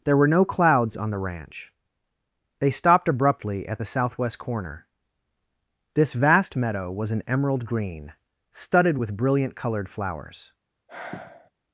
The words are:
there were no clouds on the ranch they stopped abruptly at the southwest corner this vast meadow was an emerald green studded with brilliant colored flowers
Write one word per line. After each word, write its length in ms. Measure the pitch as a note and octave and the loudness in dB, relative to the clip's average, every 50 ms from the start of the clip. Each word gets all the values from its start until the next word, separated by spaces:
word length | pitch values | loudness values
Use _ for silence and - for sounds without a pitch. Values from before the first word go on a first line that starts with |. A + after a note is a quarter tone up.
| _ | _
there 140 | D3 C#3+ | 4 4
were 100 | C#3 C#3+ | 6 6
no 180 | D3 D#3+ F3+ F#3+ | 6 6 4 4
clouds 520 | F#3+ - - F3 E3 D3 B2+ A#2 A2+ - | 2 2 4 4 6 6 4 2 0 -2
on 140 | G2 G#2 A2 | -4 -4 -4
the 100 | G#2 G2 | -2 -2
ranch 500 | F#2+ F#2 F2+ E2 D2+ - - - - _ _ _ _ _ _ _ _ _ _ _ _ _ _ _ _ _ _ | -4 -4 -6 -8 -12 -14 -16 -18 -18 _ _ _ _ _ _ _ _ _ _ _ _ _ _ _ _ _ _
they 140 | _ C#3+ C#3+ | _ 0 0
stopped 360 | B2+ - - F3 F3 F3+ - | 0 2 4 4 4 6 4
abruptly 600 | F3 C#3+ A#2 C3+ C#3 C#3+ _ - G#2+ G2+ G2 - | 0 0 4 2 2 2 _ -4 -4 -4 -4 -4
at 140 | E2+ G#2+ | -6 -6
the 80 | - A2+ | -6 -6
southwest 520 | - - C3 B2 A#2+ - - B2+ A#2 - | -4 -2 -2 -2 -2 -2 -4 -4 -4 -4
corner 500 | _ - - A#2+ A2 F#2 D#2+ D2 D#2 _ _ _ _ _ _ _ _ _ _ _ _ _ _ _ _ _ _ _ _ _ _ _ | _ -8 -6 -6 -6 -6 -8 -12 -14 _ _ _ _ _ _ _ _ _ _ _ _ _ _ _ _ _ _ _ _ _ _ _
this 180 | D3+ D#3 C#3 - | 2 2 2 2
vast 420 | A#2 C3+ D3 E3 F#3 F#3 - - | 0 4 4 4 4 4 0 -4
meadow 360 | C3 B2 A2+ G#2 G2 F#2 F2+ | -2 -2 -2 -2 -4 -6 -6
was 200 | F#2 G2 A2 G#2 | -6 -4 -4 -2
an 120 | A2+ G#2+ - | -4 -4 -2
emerald 400 | - B2+ C3+ C#3 C#3 C3+ C3 A#2+ | -2 -2 -2 0 0 -2 -2 -4
green 480 | G#2+ A#2+ A2+ G#2 F#2+ E2+ D#2 D2 D2 - _ _ _ _ _ _ _ | -4 -4 -4 -4 -6 -8 -12 -14 -16 -18 _ _ _ _ _ _ _
studded 480 | - - - - - F3+ F3 F3 D#3 | -12 -12 -6 2 2 4 4 4 0
with 180 | C3 A#2+ G#2 G2+ | 0 -2 -4 -2
brilliant 400 | G2 B2 C3+ C#3 C#3 C3+ B2 - | -2 0 2 2 0 0 -4 -6
colored 320 | - - A#2+ A2 G#2 G2 | -6 -6 -4 -4 -4 -6
flowers 640 | - - - G2+ F#2 E2+ D2 - G1+ - - - - _ _ _ _ _ _ _ _ - - - - - - - - - - _ _ _ _ _ _ | -6 -8 -6 -6 -6 -6 -8 -12 -16 -18 -20 -20 -20 _ _ _ _ _ _ _ _ -16 -14 -12 -12 -12 -14 -14 -18 -20 -20 _ _ _ _ _ _